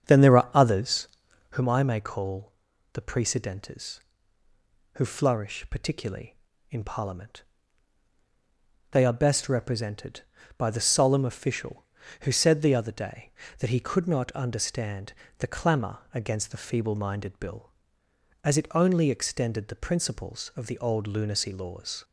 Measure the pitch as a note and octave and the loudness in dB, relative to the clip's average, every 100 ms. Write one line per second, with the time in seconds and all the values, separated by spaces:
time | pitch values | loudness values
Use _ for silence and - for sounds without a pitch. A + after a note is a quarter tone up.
0 | - C#3 C#3 B2 - D3 B2 G2 - - | 8 10 12 10 8 4 6 4 0 -6
1 | - _ _ _ _ - B2+ B2 C#3 A2 | -6 _ _ _ _ -2 2 2 2 0
2 | G#2+ - G2 F#2+ G2+ _ _ _ _ - | -4 -6 -6 -6 -12 _ _ _ _ -12
3 | - B2+ A2+ B2 G#2 G2 - - - - | -4 -2 -2 -2 -6 -10 -12 -14 -14 -16
4 | _ _ _ _ _ _ _ _ _ - | _ _ _ _ _ _ _ _ _ -6
5 | B2+ - C#3 A2+ G2+ - - - - D3+ | -6 0 0 0 -4 -12 -8 -6 -6 -6
6 | G#2+ - - _ _ _ _ A#2+ G2+ - | -8 -8 -14 _ _ _ _ -10 -8 -6
7 | G2+ F2+ G2+ - _ _ _ _ _ _ | -6 -8 -14 -20 _ _ _ _ _ _
8 | _ _ _ _ _ _ _ _ _ C3+ | _ _ _ _ _ _ _ _ _ 2
9 | B2+ A#2+ D3 C#3 - B2 - A2+ G#2+ G2+ | 2 4 2 2 0 -2 0 -4 -4 -8
10 | - - _ _ - - A#2 A2+ - - | -14 -16 _ _ -20 -4 -2 0 0 4
11 | C3+ C#3 B2+ - - - - - _ _ | 4 4 0 -2 -4 -4 -10 -16 _ _
12 | - - - - E3 D#3 D3+ B2+ A2 - | -20 -6 -2 2 4 4 4 2 0 -8
13 | G2 - - - - - B2 B2 - G3 | -10 -10 -20 -20 -20 -6 -2 -2 0 -2
14 | F3 D3 B2 D3 B2 A2 - - G#2+ G2 | 0 -2 -2 -4 -4 -4 -4 -4 -6 -8
15 | F#2+ - - _ - - F3 D3+ G2 G2 | -12 -18 -20 _ -8 0 2 2 -2 -8
16 | _ B2+ G#2+ G#2+ - - - A#2+ A2 G#2 | _ -8 -4 -4 -6 -10 -4 -2 -2 -2
17 | G2+ G2+ G2+ - G2 A2 - _ _ _ | -4 -4 -8 -10 -10 -10 -18 _ _ _
18 | _ _ _ _ D#3+ C#3+ - E3 F3+ F3 | _ _ _ _ 0 0 0 2 4 4
19 | D3+ A#2 - - A#2+ A2 G2+ - - F3 | 2 0 -4 -2 -2 -2 -8 -10 -2 -2
20 | - - F#2 - - - A2 B2 A#2+ A2 | -2 -8 -12 -12 -12 -12 -10 -6 -2 -2
21 | G#2 G#2 G#2+ G2+ - F#2+ F2+ F2+ - - | -2 -4 -2 -4 -4 -8 -10 -10 -12 -12
22 | - | -12